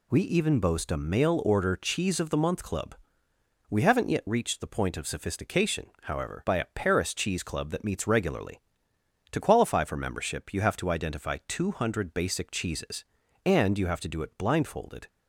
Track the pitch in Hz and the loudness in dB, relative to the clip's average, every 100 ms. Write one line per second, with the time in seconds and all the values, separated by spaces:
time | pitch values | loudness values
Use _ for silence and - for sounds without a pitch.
0 | _ 131 208 165 156 139 95 82 - 80 | _ 2 4 2 4 4 4 0 -2 -2
1 | 76 101 156 170 - 101 92 92 - - | 0 2 2 2 2 4 2 0 -2 0
2 | 185 175 160 151 160 180 - 78 - - | 0 0 0 2 2 0 -4 -6 -6 -14
3 | _ _ _ _ _ _ _ 107 165 247 | _ _ _ _ _ _ _ 2 4 4
4 | - 156 - 120 - - 101 - 95 85 | 2 -2 0 -4 -2 -6 -6 0 0 0
5 | - 78 - - - - 110 - - _ | -6 -6 -6 -8 -4 -2 0 -4 -8 _
6 | - 69 60 - - 92 - - 190 180 | -8 -6 -6 -6 0 0 -2 -4 2 2
7 | 82 - 104 87 - 73 71 - 104 92 | 2 -2 -2 -2 -4 -6 -4 -4 -4 -2
8 | - 113 82 60 50 - _ _ _ _ | 2 2 2 -6 -10 -14 _ _ _ _
9 | _ _ _ - - 226 220 90 76 73 | _ _ _ -2 4 6 6 2 0 -2
10 | 65 58 - 69 - 98 104 - 90 85 | -4 -4 -6 -8 -4 0 0 0 -2 0
11 | 80 78 78 71 - - 185 - 117 107 | -2 -4 -6 -6 -6 -4 -2 -2 -2 -2
12 | 92 - 90 - - - 87 76 - - | -2 -2 -2 -4 -6 -6 -4 -6 -8 -12
13 | - _ _ _ 180 190 98 101 90 85 | -14 _ _ _ 2 4 4 2 0 -2
14 | 80 80 76 - 98 160 - - - - | -4 -6 -8 -4 0 2 0 -6 -12 -14
15 | - _ | -16 _